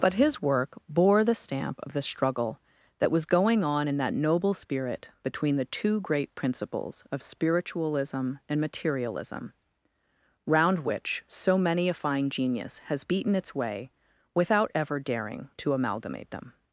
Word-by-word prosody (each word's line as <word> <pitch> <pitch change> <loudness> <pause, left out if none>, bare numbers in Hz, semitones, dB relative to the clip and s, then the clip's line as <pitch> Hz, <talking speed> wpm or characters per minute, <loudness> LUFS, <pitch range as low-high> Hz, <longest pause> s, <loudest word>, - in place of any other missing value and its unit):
But 185 0 +5
his 290 +6 +4
work 135 -2 0
bore 195 +7 +6
the 235 +1 +3
stamp 135 -10 -5
of 140 - -12
the 145 - -1
struggle 125 -5 -1 0.4
that - - +2
was 165 -1 +2
going 195 +6 +5
on 145 -1 +1
in 140 0 0
that 135 -2 0
noble 170 +6 +2
Spirit 130 -7 -5
between 140 +2 0
the 130 -2 -2
two 210 0 +1
great 150 -7 -1
principles 130 -2 -4
of - - -4
Spiritualism 155 -6 -1 0.2
and 150 0 +1
Materialism, 140 -6 -3 0.9
round 165 +4 +5
which 150 - -2
so 185 - +2
many 175 -1 +3
a 180 - +2
fine 140 -3 -1
genius 130 -2 -2
has 145 -3 -3
beaten 195 +6 0
its 185 -6 -3
way 120 -1 -4 0.4
without 210 +5 +4
ever 145 -2 -1
daring 120 -1 -5
to 145 - -1
amalgamate 115 -5 -3
them. - - -12
150 Hz, 155 wpm, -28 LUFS, 135-175 Hz, 0.9 s, bore